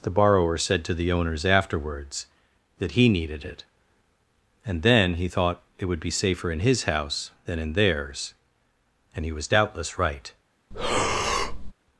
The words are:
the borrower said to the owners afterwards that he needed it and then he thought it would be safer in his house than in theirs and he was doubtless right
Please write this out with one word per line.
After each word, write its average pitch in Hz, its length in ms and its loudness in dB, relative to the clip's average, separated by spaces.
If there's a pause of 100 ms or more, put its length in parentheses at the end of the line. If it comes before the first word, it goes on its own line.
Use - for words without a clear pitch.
the - 60 -2
borrower 92 480 4
said 87 280 0
to 92 80 -4
the 85 180 0
owners 82 340 -2
afterwards 76 800 0 (540)
that 92 120 -2
he 123 160 6
needed 80 380 0
it - 200 -14 (1000)
and 85 160 -4
then 98 340 6
he 87 120 -2
thought 87 380 -2 (140)
it - 80 -6
would 87 140 -2
be 85 120 -6
safer 90 400 -2
in 80 100 -4
his 120 240 2
house 76 480 -4 (140)
than 87 120 -4
in 80 160 -6
theirs 78 600 0 (840)
and 78 100 -6
he 80 60 -6
was 78 160 -10
doubtless 104 520 0
right 78 360 -4 (1700)